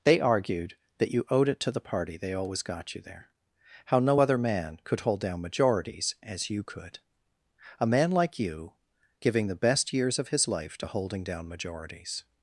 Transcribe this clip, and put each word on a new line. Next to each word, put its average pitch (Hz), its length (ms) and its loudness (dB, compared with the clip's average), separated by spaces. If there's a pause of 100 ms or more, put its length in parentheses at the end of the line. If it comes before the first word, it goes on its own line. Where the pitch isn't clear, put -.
They 160 160 8
argued 98 580 0 (200)
that - 140 0
you 120 180 0
owed 135 200 4
it 139 120 -4
to 131 100 -2
the 120 100 -4
party 85 360 -4
they 95 160 -6
always 95 280 -4
got 85 340 -8
you 95 60 -10
there; - 280 -18 (560)
how 131 140 4
no 139 220 4
other 135 200 4
man 92 460 -2
could - 160 -2
hold 104 180 0
down 90 220 -4
majorities 90 800 0
as 98 260 -10
you 104 140 -4
could - 360 -14 (800)
a 117 60 4
man 139 240 4
like 175 280 2
you 82 360 -6 (440)
giving 110 300 2
the 90 120 -4
best 123 320 2
years 127 260 0
of 135 100 -4
his - 180 2
life 82 300 -4
to - 100 -8
holding 95 380 -4
down 85 240 -6
majorities! 82 760 -10 (200)